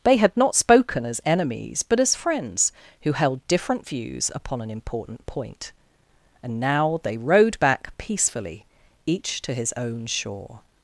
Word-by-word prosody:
They 260 Hz, +2 st, +7 dB
had 205 Hz, -4 st, +4 dB
not 260 Hz, +3 st, +3 dB
spoken 235 Hz, -, +5 dB
as 120 Hz, -1 st, -5 dB
enemies, 155 Hz, -7 st, -1 dB
but 230 Hz, -, +1 dB
as 260 Hz, 0 st, +5 dB
friends 335 Hz, -2 st, +1 dB, 0.3 s
who 150 Hz, -, 0 dB
held 135 Hz, -2 st, -1 dB
different 205 Hz, +9 st, -1 dB
views 110 Hz, -, -4 dB
upon 130 Hz, -3 st, -8 dB
an 110 Hz, 0 st, -9 dB
important 110 Hz, +1 st, -10 dB
point, -, -, -10 dB, 0.7 s
and 115 Hz, -2 st, -7 dB
now 150 Hz, +5 st, +1 dB
they 110 Hz, -, -4 dB
rowed 200 Hz, -, +4 dB
back 135 Hz, -3 st, +1 dB
peacefully, 210 Hz, -2 st, -2 dB, 0.4 s
each 165 Hz, +4 st, -3 dB
to 135 Hz, -, -5 dB
his 115 Hz, -1 st, -2 dB
own 115 Hz, -1 st, -7 dB
shore. 100 Hz, -3 st, -6 dB
140 Hz, 155 wpm, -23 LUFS, -, 0.7 s, They